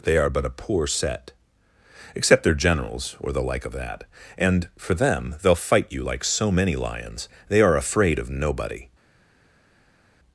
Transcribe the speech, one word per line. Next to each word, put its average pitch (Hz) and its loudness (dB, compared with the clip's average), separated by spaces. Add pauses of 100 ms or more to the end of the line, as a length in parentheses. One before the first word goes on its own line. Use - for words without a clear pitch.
They 82 2
are 71 2
but 69 -2
a 64 -4
poor 80 -2
set; - -6 (800)
except - 4
their 85 4
generals, 69 -2
or 71 -6
the 65 -2
like 64 -6
of 60 -8
that. 60 -10 (320)
And, 92 0
for - -4
them, 76 0
they'll 90 6
fight - 2
you 65 -8
like 64 -6
so - 0
many 90 2
lions. 57 -8 (200)
They 104 4
are 87 6
afraid 76 2
of 62 -8
nobody.' 64 -4 (1500)